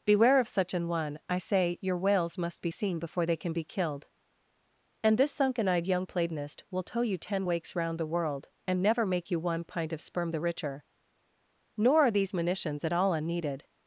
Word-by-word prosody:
Beware 230 +6 +7
of 250 - +1
such 190 -4 0
an 170 -2 -1
one, 155 -3 -2
I 180 - +1
say; 180 -2 +1
your 185 -1 -1
whales 185 -2 +2
must 170 -2 -4
be 170 - -2
seen 180 0 -2
before 170 +1 -2
they 170 0 +2
can 165 +1 -5
be 165 -1 -3
killed; 155 -6 -3 1.0
and 220 0 +5
this 275 +3 +3
sunken 255 -6 +1
eyed 175 -1 +2
young 185 0 +1
Platonist 160 -5 -3
will 185 0 -2
tow 235 +6 -3
you 215 -6 0
ten 195 +1 -3
wakes 170 0 -2
round 165 -1 -2
the 160 -1 -3
world, 155 -5 -2 0.2
and 185 0 +1
never 220 +3 +3
make 180 0 -2
you 170 - +1
one 170 0 -2
pint 165 -1 -5
of 160 -1 -4
sperm 175 0 -3
the 160 -2 -3
richer. 155 -4 -3 0.9
Nor 255 +9 +6
are 265 -5 +5
these 195 -2 +1
monitions 170 -4 -1
at 160 - 0
all 190 +3 +3
unneeded. 160 -3 -2
175 Hz, 210 wpm, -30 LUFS, 165-195 Hz, 1.0 s, Beware